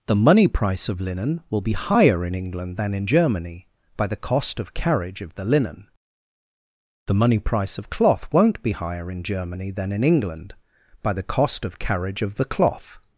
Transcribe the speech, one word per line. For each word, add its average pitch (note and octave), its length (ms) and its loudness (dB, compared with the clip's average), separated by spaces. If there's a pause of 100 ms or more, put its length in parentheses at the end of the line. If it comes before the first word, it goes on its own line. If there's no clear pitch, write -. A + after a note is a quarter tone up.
The G#2+ 80 2
money E3+ 320 6
price - 420 0
of F#2 100 -4
linen F#2+ 500 -4
will G#2+ 120 0
be G#2+ 120 -2
higher B2 520 4
in F2 80 -4
England F2+ 420 -6
than G2+ 180 -2
in G2 120 -2
Germany, G2 640 0 (300)
by G#2 100 0
the G2+ 80 -4
cost - 440 -2
of G2+ 140 -8
carriage F#2+ 480 -2
of E2+ 140 -12
the F#2+ 100 -8
linen. G#2+ 440 0 (1160)
The G2+ 60 0
money A2+ 260 4
price G2 380 -2
of - 120 -12
cloth - 420 0
won't G#3 320 2
be A2 80 0
higher F2 400 -6
in F2+ 120 -8
Germany F#2 480 -6
than F#2+ 200 -6
in G2+ 120 -2
England, G2 520 0 (480)
by G#2+ 100 0
the F#2 100 -4
cost - 420 0
of F#2 140 -8
carriage F#2+ 420 -2
of G2+ 140 -2
the C3+ 100 0
cloth. - 540 -2 (200)